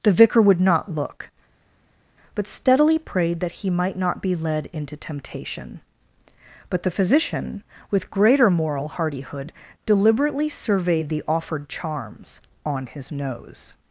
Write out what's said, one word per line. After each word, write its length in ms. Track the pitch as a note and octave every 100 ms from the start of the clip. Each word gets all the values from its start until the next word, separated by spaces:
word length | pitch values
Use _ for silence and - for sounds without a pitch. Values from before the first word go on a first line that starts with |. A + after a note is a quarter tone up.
The 80 | G#3+
vicar 300 | F3 A3+ A#3
would 180 | G3+ F3
not 360 | F#3 E3 -
look, 340 | D#3 C#3 - - _ _ _ _ _ _ _ _ _ _
but 120 | - G3+
steadily 520 | - C4 C4 D4+ D#4+
prayed 420 | - F#3 E3+ E3+
that 200 | E3+ -
he 100 | F#3+
might 280 | F3 F3+ F#3
not 240 | F#3 -
be 120 | F#3
led 360 | F3 D#3+ D#3 D3
into 240 | D3+ D3 D3+
temptation; 840 | - D3 - C3+ C3+ - B2+ - _ _ _ _ _ _ - - -
but 120 | F3
the 80 | F#3
physician, 720 | - F3+ C#4+ - C#3 C3 F#3 _ - -
with 200 | G3 -
greater 400 | G3 G#3+ C#4 A3+
moral 380 | E3+ D#3 C#3+ D3+
hardihood, 640 | - D#3+ C#3+ C3+ C#3+ C#3 - - -
deliberately 640 | - G3+ G#3 A3+ D4 C#4 D4+
surveyed 640 | - - G3 F3 E3 D3
the 140 | D3+ -
offered 400 | D#3+ - D3+ D3
charms, 720 | - D#3+ D3+ G#2+ A2 - - _ _
on 220 | D3+ C3+ C3+
his 260 | D3 B2+
nose. 600 | C#3+ C#3 A#2+ - - - _ _